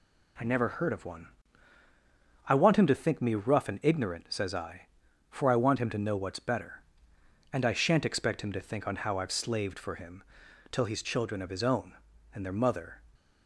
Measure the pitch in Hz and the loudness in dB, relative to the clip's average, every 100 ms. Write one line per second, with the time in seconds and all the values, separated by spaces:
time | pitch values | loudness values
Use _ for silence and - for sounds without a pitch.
0 | _ _ _ - 117 127 117 - 170 101 | _ _ _ -6 0 2 2 0 -2 -2
1 | 90 82 85 _ _ _ _ - _ _ | -8 -14 -16 _ _ _ _ -20 _ _
2 | _ _ _ _ - 139 196 208 170 131 | _ _ _ _ 0 6 6 8 6 4
3 | 165 147 120 110 104 139 - 98 147 165 | 2 0 0 0 2 2 2 0 2 2
4 | 104 85 - - 98 92 82 90 - _ | -2 -4 -10 -4 -4 -4 -6 -14 -20 _
5 | _ _ _ - 139 120 127 127 120 107 | _ _ _ 0 2 4 4 2 0 -2
6 | 104 101 95 - - 117 - - _ _ | -2 -2 -4 -6 -4 -4 -6 -16 _ _
7 | - _ - _ _ 135 123 104 - 110 | -20 _ -20 _ _ 0 0 0 2 2
8 | 113 - 117 101 101 98 - 107 101 101 | 2 -2 -2 -2 -6 -6 -6 -8 -6 -6
9 | 107 95 92 - - 110 98 - - 85 | -4 -4 -2 -4 -2 -2 -4 -6 -10 -10
10 | 85 92 - - - - - - 107 107 | -12 -18 -20 -20 -20 -20 -8 -4 -2 -4
11 | - 131 110 101 90 92 120 120 - - | -2 -2 -2 -4 -6 -2 2 2 -2 -20
12 | _ - - 107 92 98 123 92 85 - | _ -20 -16 -8 -6 2 2 0 -8 -18
13 | - _ _ _ | -20 _ _ _